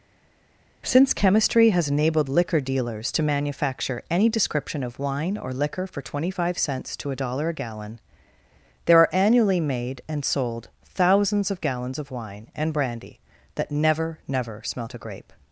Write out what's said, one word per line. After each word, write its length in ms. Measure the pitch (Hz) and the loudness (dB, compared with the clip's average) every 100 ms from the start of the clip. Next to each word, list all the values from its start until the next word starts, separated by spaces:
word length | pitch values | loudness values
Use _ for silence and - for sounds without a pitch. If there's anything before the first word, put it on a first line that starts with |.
| _ _ _ _ _ _ _ _ - | _ _ _ _ _ _ _ _ 4
Since 280 | 254 269 | 6 6
chemistry 560 | - 196 208 - 233 226 | 4 4 4 4 4 4
has 180 | 180 151 | 4 2
enabled 400 | 143 156 156 139 | 2 2 2 2
liquor 320 | 143 175 160 | 2 2 0
dealers 500 | 131 131 120 110 110 | 0 -2 -2 -4 -4
to 100 | - | -2
manufacture 800 | 151 143 143 - 139 131 - 120 - | 0 0 -2 -2 -4 -4 -6 -6 -2
any 180 | 170 226 | 0 2
description 540 | 220 - 147 - 151 | 0 -2 -4 -4 -6
of 160 | 127 120 | -6 -4
wine 400 | 139 139 165 208 | -4 -2 -2 -4
or 120 | - | -6
liquor 360 | 127 147 - 185 | -2 -2 -2 -6
for 160 | - | -6
twenty 280 | - 143 170 | -6 -4 -2
five 300 | 185 175 180 | -2 -2 -2
cents 380 | - 131 - - | -4 -4 -6 -8
to 140 | 143 | -6
a 40 | |
dollar 320 | 131 131 131 160 | -4 -2 -2 -2
a 60 | |
gallon, 460 | 156 117 107 107 117 _ _ _ _ _ _ _ _ | -4 -6 -6 -8 -10 _ _ _ _ _ _ _ _
there 140 | - 165 | 6 6
are 100 | 165 | 6
annually 480 | 180 202 240 208 180 | 4 4 4 4 2
made 400 | 151 127 123 135 - | 0 -2 -4 -6 -6
and 160 | 151 | -4
sold 420 | - 147 123 117 - _ | -2 -2 -2 -4 -10 _
thousands 680 | _ - 180 202 202 208 196 | _ 0 4 4 2 0 -2
of 100 | 190 | -2
gallons 380 | 147 123 123 135 | -2 -2 -4 -6
of 120 | 143 | -6
wine 380 | 127 107 101 107 | -6 -8 -10 -12
and 200 | - 160 | -4 -2
brandy 480 | 151 131 117 101 - _ _ _ | 0 -2 -4 -10 -18 _ _ _
that 160 | - - | -4 -2
never 480 | 147 156 156 165 160 - | 2 2 2 -2 -6 -4
never 340 | 131 117 107 | -4 -4 -8
smelt 280 | - - 117 | -10 -8 -8
a 60 | 117 | -8
grape. 340 | 113 101 - - _ | -10 -10 -14 -20 _